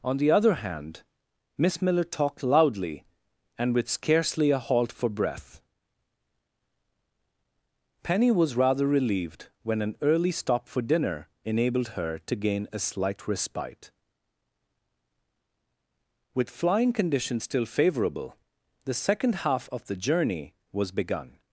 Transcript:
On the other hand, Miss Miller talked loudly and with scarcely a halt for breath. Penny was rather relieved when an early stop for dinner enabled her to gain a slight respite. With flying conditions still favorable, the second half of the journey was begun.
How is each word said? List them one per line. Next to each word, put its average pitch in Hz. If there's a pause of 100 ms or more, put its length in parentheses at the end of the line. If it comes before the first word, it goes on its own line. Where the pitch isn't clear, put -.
On 127
the 147
other 202
hand, 80 (540)
Miss 170
Miller 180
talked -
loudly 120 (520)
and 120
with 117
scarcely 156
a 139
halt 120
for -
breath. 101 (2500)
Penny 226
was 165
rather 131
relieved 110 (120)
when 110
an 107
early 165
stop -
for -
dinner 113 (160)
enabled 120
her 82
to -
gain 104
a 107
slight -
respite. - (2500)
With 127
flying 220
conditions 143
still 120
favorable, 101 (480)
the 127
second 214
half 135
of 123
the 101
journey 98 (160)
was 98
begun. 85 (140)